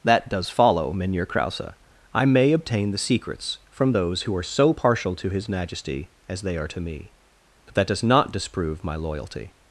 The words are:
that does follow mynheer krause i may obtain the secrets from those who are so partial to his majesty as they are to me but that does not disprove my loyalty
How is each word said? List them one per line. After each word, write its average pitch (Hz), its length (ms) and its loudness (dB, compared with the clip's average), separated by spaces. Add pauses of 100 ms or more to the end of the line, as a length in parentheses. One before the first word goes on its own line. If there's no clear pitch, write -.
that 117 260 4
does 92 200 -2
follow 87 440 4
mynheer 92 320 0
krause - 480 -4 (400)
i 120 120 2
may 131 260 6
obtain 113 400 0
the 98 60 -4
secrets - 600 -4 (100)
from 131 240 0
those 90 320 0
who 104 120 -2
are 85 80 -2
so 147 300 4
partial 117 460 0
to 95 120 -4
his 98 200 -4
majesty 85 600 -6 (180)
as 92 140 -6
they 92 140 -4
are 78 120 -4
to - 120 -10
me 82 320 -10 (520)
but - 100 -20
that 98 120 2
does 101 160 -2
not 123 280 4
disprove 78 520 -4
my 78 120 -4
loyalty 76 580 -8 (180)